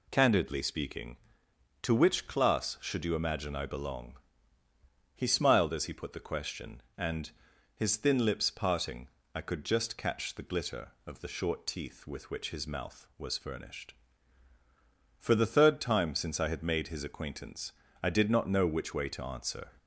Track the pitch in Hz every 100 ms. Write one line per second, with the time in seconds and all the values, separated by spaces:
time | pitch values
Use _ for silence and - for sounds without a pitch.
0 | _ - 131 101 - 69 - 78 69 -
1 | 58 62 _ _ _ _ _ _ - 117
2 | 175 - - 139 123 71 - - - 92
3 | 82 80 80 76 73 71 69 71 71 64
4 | 60 64 _ _ _ _ _ _ _ _
5 | _ _ 127 - 143 113 82 78 - 80
6 | - - - 76 76 - 57 57 _ -
7 | 85 80 73 _ _ _ _ _ 107 -
8 | 143 135 110 101 107 - 95 87 - 60
9 | 62 _ _ 80 - 85 - 113 - -
10 | 92 - - - - 87 - 60 - _
11 | - 71 - - 90 - - - 69 -
12 | - 69 - 71 - 78 73 71 58 -
13 | - _ 69 - 71 64 50 - - -
14 | _ _ _ _ - - _ _ _ _
15 | _ _ - 113 110 - 156 143 - 107
16 | 82 69 82 78 80 78 82 80 78 78
17 | 71 - 76 - - - - _ _ _
18 | 92 87 104 117 - 98 87 80 - 76
19 | 71 - 64 62 - - - -